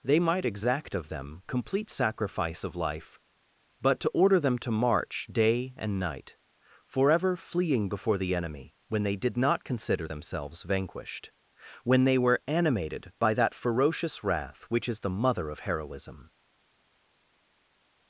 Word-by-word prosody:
They 145 +5 +5
might 175 +2 +2
exact 125 +4 -1
of 85 -6 -4
them 75 +6 -9
complete 195 - -3
sacrifice 100 -6 -1
of - - -6
life - - -5 0.6
but - - +4
to - - +1
order 190 +1 +6
them 135 -6 +1
to 120 - -5
march 115 0 +1
day 120 +3 +2
and 105 -5 -3
night, 80 -7 -6 0.5
forever 165 +7 +3
fleeing 160 - 0
before 105 +2 0
the 95 -1 0
enemy 75 -6 -6
when 110 -1 0
they 100 -1 0
did 120 +6 -2
not 130 +3 +2
consider 115 -9 -1
themselves 75 0 -3
vanquished, 95 0 -4 0.5
when 130 +1 +6
they 130 0 +5
were 125 0 +4
animated 145 - 0
by - - +5
that - - +2
ferocious 140 +7 0
wrath - - -2
which 120 +1 -1
is 115 -2 -3
the 100 - -3
mother 110 -5 0
of 75 - -9
heroism! 75 -2 -6
120 Hz, 145 wpm, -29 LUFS, 95-135 Hz, 0.6 s, order